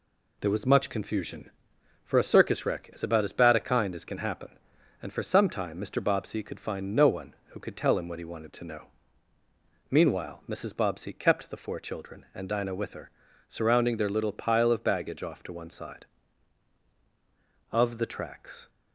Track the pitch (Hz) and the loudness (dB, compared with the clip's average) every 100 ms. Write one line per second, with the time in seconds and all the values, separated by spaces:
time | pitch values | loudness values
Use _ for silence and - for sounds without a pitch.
0 | _ _ _ _ 104 107 123 139 - 113 | _ _ _ _ 0 0 4 4 4 -6
1 | 101 104 87 78 - _ _ _ _ _ | -2 -4 -4 -10 -16 _ _ _ _ _
2 | _ 127 - 190 - - - 80 - - | _ 2 6 6 6 2 -2 -6 -10 -8
3 | 107 110 101 - 120 117 - 127 101 87 | 0 2 2 4 6 6 2 0 0 -4
4 | - 92 110 92 - - _ _ _ _ | -8 -6 -4 -6 -10 -16 _ _ _ _
5 | 104 - - 190 208 - 90 82 98 - | -6 -6 2 4 4 -2 -6 -6 -4 -2
6 | 101 98 - 110 - 104 - 98 98 113 | 0 0 -2 -8 -6 -8 -6 -4 -2 4
7 | 147 87 69 _ _ - - 98 139 101 | 4 4 -8 _ _ -10 -10 -2 0 0
8 | 87 85 82 82 80 - 85 78 - _ | -2 -8 -8 -10 -12 -12 -10 -12 -14 _
9 | _ _ _ _ _ _ _ _ _ 139 | _ _ _ _ _ _ _ _ _ 4
10 | 165 95 76 - - 107 110 - 104 95 | 4 2 -6 -12 -8 -6 -6 0 0 0
11 | - - - - - - - 87 - 82 | -10 0 2 2 -4 -12 -8 -8 -6 -10
12 | - - - 101 95 104 98 95 101 76 | -10 -18 -14 -10 -4 -2 -2 -4 -6 -8
13 | - _ _ _ _ - 110 120 120 110 | -16 _ _ _ _ -2 2 4 2 0
14 | 101 104 107 - - 113 120 117 113 92 | 0 0 -2 -2 0 4 4 2 0 0
15 | 82 80 90 - - 85 82 - 73 - | -4 -6 -8 -8 -10 -10 -10 -12 -14 -14
16 | - _ _ _ _ _ _ _ _ _ | -20 _ _ _ _ _ _ _ _ _
17 | _ _ _ _ _ _ _ 117 120 117 | _ _ _ _ _ _ _ 2 2 0
18 | 117 - 78 - - - - _ _ | -6 -4 -8 -10 -18 -18 -20 _ _